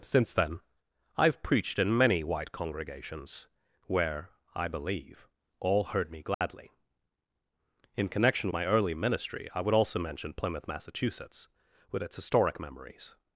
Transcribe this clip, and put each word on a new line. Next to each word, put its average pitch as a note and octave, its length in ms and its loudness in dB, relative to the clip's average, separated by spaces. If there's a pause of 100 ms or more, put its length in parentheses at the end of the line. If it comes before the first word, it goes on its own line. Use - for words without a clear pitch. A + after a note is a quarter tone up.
Since B2 300 4
then, E2+ 260 0 (560)
I D3+ 100 4
have D#3+ 180 0
preached - 340 2
in G2+ 180 2
many A#2 280 4
white D#2 280 -4
congregations, D2+ 960 -8 (400)
where, E2 420 0 (260)
I E2+ 120 0
believe, D#2+ 600 -4 (320)
all G2 260 2
heard E2+ 260 -2
me D#2 120 -12
gladly. - 480 -4 (1300)
In G2+ 100 2
connection G#2+ 460 2
my E2+ 120 -2
early F#2+ 300 2
ministry - 600 -4
I F2+ 60 -2
would G#2 140 4
also A2 240 4
mention D#2+ 340 -6
Plymouth, E2+ 340 -4
Massachusetts, - 800 -6 (440)
with G2 120 -2
its - 140 -8
historic F#2+ 420 4
memories. C2 580 -12 (180)